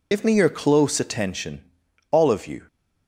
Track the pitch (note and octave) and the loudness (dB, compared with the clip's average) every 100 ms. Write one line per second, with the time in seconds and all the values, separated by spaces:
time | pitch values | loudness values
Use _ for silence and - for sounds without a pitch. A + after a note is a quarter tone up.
0 | _ G3+ A3 G#3+ E3 - D3 D3 C#3+ - | _ -2 2 2 2 0 2 2 2 -2
1 | B2 B2 G2 F2 D#2+ D2 _ _ _ _ | -6 -4 -6 -6 -12 -14 _ _ _ _
2 | _ D#3 D#3 G2+ - E2+ _ _ _ _ | _ 2 2 0 -4 -14 _ _ _ _